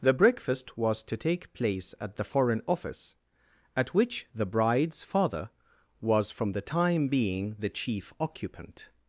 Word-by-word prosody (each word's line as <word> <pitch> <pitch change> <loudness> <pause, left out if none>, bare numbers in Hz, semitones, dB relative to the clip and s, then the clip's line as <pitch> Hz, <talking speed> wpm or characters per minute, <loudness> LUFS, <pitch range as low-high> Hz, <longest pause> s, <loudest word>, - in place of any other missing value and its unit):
The 130 0 +7
breakfast 130 - +3
was 110 -1 +1
to 110 - -4
take 170 +9 -2
place 95 -6 -1
at 105 -1 -8
the 105 - -2
Foreign 120 -2 +2
Office, - - -2 0.6
at 130 0 0
which 230 +6 +2
the 110 -2 -1
bride's 115 - +2
father 195 -3 0 0.5
was 110 -1 +3
from 105 -4 -2
the 100 - -2
time 170 - +2
being 105 -6 0
the 105 0 -1
chief 105 -1 -4
occupant. - - -7
115 Hz, 150 wpm, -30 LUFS, 105-145 Hz, 0.6 s, The